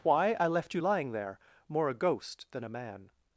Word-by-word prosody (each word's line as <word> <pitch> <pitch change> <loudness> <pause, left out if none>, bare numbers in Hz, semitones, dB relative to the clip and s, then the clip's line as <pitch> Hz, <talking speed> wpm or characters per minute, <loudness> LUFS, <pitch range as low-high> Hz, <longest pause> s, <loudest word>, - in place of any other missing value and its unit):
Why, 215 +3 +5
I 170 - +5
left 170 0 0
you 175 - 0
lying 180 -7 +2
there 100 -3 -5 0.3
more 155 -2 +1
a - - -2
ghost 180 +9 -1
than 130 -3 -7
a 115 - -9
man." 110 -5 -10
140 Hz, 215 wpm, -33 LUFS, 110-175 Hz, 0.3 s, Why